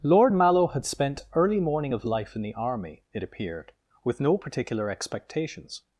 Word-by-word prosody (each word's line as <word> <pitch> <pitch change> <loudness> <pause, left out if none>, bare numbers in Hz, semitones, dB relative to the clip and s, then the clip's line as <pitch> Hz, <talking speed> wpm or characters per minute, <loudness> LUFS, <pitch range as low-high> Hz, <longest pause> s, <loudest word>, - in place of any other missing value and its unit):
Lord 200 - +8
Mallow 180 -1 +6
had 140 -5 -5
spent 140 0 -2
early 190 +5 +4
morning 150 -6 0
of 115 -2 -3
life 110 -2 -3
in 110 - -4
the 105 +1 -7
army, 110 -10 -5
it - - -6
appeared, 85 0 -9 0.3
with 120 +2 -2
no 150 +8 +4
particular 120 - -4
expectations. 155 - -7
140 Hz, 170 wpm, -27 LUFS, 110-170 Hz, 0.3 s, Lord